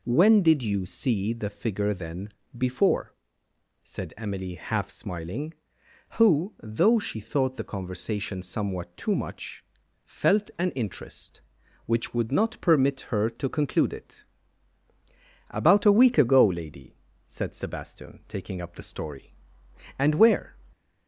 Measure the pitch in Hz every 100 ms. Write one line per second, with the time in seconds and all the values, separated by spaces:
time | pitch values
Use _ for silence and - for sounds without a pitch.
0 | - 123 208 220 160 151 113 101 92 -
1 | 135 107 101 117 107 - 113 101 104 95
2 | 82 87 104 _ _ 120 127 - 196 85
3 | - _ _ _ _ _ _ _ - -
4 | 90 - 110 98 92 87 - 110 - -
5 | 98 87 82 107 156 - _ _ _ _
6 | _ - 226 147 180 - 110 107 196 233
7 | - 110 - 147 131 131 104 101 90 90
8 | - 104 - 95 - 117 101 92 87 -
9 | - 175 82 - - - _ _ _ _
10 | _ - 156 208 - - 180 - 107 -
11 | 60 - - - _ _ _ _ - 117
12 | - 120 113 147 220 - - 151 135 135
13 | - 107 113 - 127 - 147 - 117 60
14 | _ - _ _ _ _ _ _ _ _
15 | _ _ _ _ _ 107 131 208 208 202
16 | 254 247 123 135 107 85 78 71 62 _
17 | _ _ _ - 95 - 87 78 71 -
18 | 65 82 - 98 - 92 87 - - -
19 | 80 69 - - - _ - - - -
20 | 147 156 233 196 - - - _ _ _